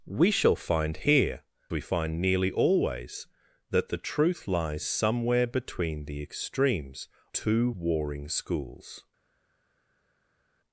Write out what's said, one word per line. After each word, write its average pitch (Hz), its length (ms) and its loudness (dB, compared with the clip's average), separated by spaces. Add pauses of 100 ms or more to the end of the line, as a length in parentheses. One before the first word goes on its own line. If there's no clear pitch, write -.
We 139 260 4
shall 92 240 4
find 80 420 0
here, 104 460 2 (280)
we 78 120 0
find 82 380 -2
nearly 92 300 2
always, 104 760 0 (440)
that 92 180 2
the - 100 -2
truth - 500 0
lies 80 360 0
somewhere 120 640 0
between 82 600 -4
the 71 160 -6
extremes 82 880 -2 (240)
two 117 380 2
warring 78 560 0
schools. - 800 -6 (1700)